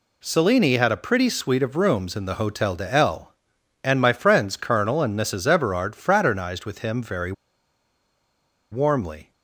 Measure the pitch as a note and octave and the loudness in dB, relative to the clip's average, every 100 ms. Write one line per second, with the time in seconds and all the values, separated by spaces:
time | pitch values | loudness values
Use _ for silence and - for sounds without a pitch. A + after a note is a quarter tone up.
0 | _ _ - E3 E3+ B3+ D#3+ B2 A#2+ G#2+ | _ _ -2 0 4 4 4 4 2 0
1 | - B3+ B3+ - - C3 C3 C#3+ G3 A2+ | 0 0 2 -2 0 0 0 0 2 2
2 | F2+ G#2+ F#2+ F2+ A2 - G#2+ F2 F#2 C3+ | -2 -6 -6 -2 -4 0 -2 -2 0 2
3 | B2+ D#2 - _ _ _ _ _ C3 C3+ | 2 0 -14 _ _ _ _ _ -2 4
4 | B2 A#2+ G3+ G3+ G2+ - - A2+ G#2 D3 | 4 4 2 2 0 -8 -2 0 0 0
5 | C3 G#2 G#2+ G#2 G#2 F3 A#2+ F2+ F#2+ - | -2 -2 -4 -2 0 0 0 -2 -4 -6
6 | - G3+ E3+ F#2+ F2+ F#2 - - A2+ A#2+ | 0 2 2 -2 -6 -8 -10 -8 -6 -6
7 | A2+ F#2 F2+ G2 _ _ _ _ _ _ | -6 -6 -6 -8 _ _ _ _ _ _
8 | _ _ _ _ _ _ _ A2+ D3 C#3 | _ _ _ _ _ _ _ -2 0 0
9 | F2 D#2 - _ | -2 -10 -16 _